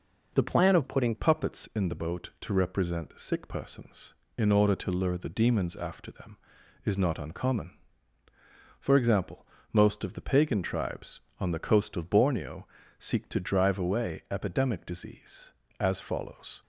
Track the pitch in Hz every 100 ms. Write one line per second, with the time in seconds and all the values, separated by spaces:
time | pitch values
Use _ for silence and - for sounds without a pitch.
0 | _ _ _ - 131 - 190 185 - 135
1 | 120 110 - 156 92 - - 107 92 82
2 | 85 87 - _ - 95 90 - 87 85
3 | 76 - - 170 - 78 - - - -
4 | - _ _ - 104 104 104 98 - 90
5 | 92 90 - - 117 117 87 - 85 -
6 | - - - 101 _ - - _ - 95
7 | 92 80 76 - 131 123 80 _ _ _
8 | _ _ _ _ _ - - _ - 139
9 | 120 101 87 85 _ - _ 107 107 -
10 | 95 - - 135 156 110 85 85 65 -
11 | - - _ _ 92 82 - 107 - -
12 | 85 104 135 120 67 85 - - - _
13 | - 113 - - 92 95 95 95 90 107
14 | 104 82 _ 98 98 107 131 95 - 87
15 | - - - - - _ _ _ 98 95
16 | - 73 52 - - -